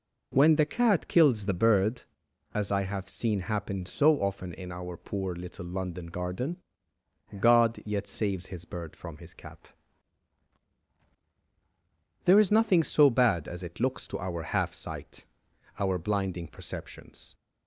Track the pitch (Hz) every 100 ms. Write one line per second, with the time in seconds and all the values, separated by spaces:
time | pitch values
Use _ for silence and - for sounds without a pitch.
0 | _ _ _ 135 156 151 151 - 240 190
1 | - 170 151 110 98 90 113 101 101 127
2 | - _ _ _ _ 107 101 101 95 101
3 | - - 117 104 90 107 - 95 90 -
4 | 147 143 98 - 90 85 90 90 90 87
5 | - 101 95 87 87 - 87 92 92 85
6 | 85 90 90 92 135 180 _ _ _ _
7 | _ _ _ 98 120 120 117 113 107 104
8 | - - 104 92 - 87 - 90 82 -
9 | 87 76 87 - 85 85 - _ _ _
10 | _ _ _ _ _ _ _ _ _ _
11 | _ _ _ _ _ _ _ _ _ _
12 | _ _ - 202 208 208 226 175 147 -
13 | 143 120 120 87 80 90 87 - 127 -
14 | - - 92 85 82 101 85 - - 78
15 | - - _ _ _ _ _ - 98 90
16 | 95 101 98 87 82 - - 85 - -
17 | - - - - _ _